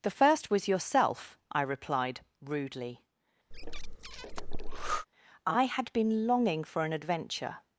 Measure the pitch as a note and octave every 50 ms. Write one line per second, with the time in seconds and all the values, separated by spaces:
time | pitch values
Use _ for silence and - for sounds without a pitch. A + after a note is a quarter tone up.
0 | - G3+ - - C4+ C#4+ G#3+ - - - G#3 G3+ - - F#3+ F3+ - - - C4+
1 | G3+ A2+ - - - - - _ _ _ - D3+ C#3+ C3 C#3 - - - D3 C3
2 | B2+ B2+ B2 - - _ _ _ C#3+ C#3+ D3+ D3 C#3 C3 - C3 A#2+ B2 B2 -
3 | _ _ _ _ _ _ _ _ _ _ - - - - C6+ C6+ C6+ C6+ - -
4 | - C6 C6 B5+ B5 - - - - - - - - - - - - - - -
5 | - _ _ _ - - - - _ - E3 A#3 C4+ B3 - - A#3+ - _ A#3
6 | A3 A3 A3 A3 A3 A#3 B3 B3 A#3+ G#3 D#3+ D#3 D3+ - - E3 D#3+ D#3 D#3+ D3+
7 | D3 D#3+ F3 D#3+ - - - - C3 - - - _ _ _